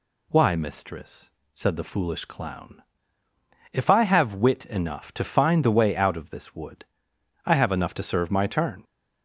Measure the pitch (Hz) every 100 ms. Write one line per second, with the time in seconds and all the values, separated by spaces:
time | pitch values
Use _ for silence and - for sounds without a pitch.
0 | _ _ _ 156 120 85 76 - - 80
1 | - - - _ _ - 104 82 82 104
2 | 87 82 - - 82 - - - _ _
3 | _ _ _ _ _ _ _ 131 - 208
4 | 208 185 123 98 120 - - 104 85 71
5 | - - - - 147 170 120 110 110 87
6 | 98 82 76 76 - 82 78 - - _
7 | _ _ _ _ - 156 117 95 87 -
8 | - 90 85 98 101 - 160 98 _ _
9 | _ _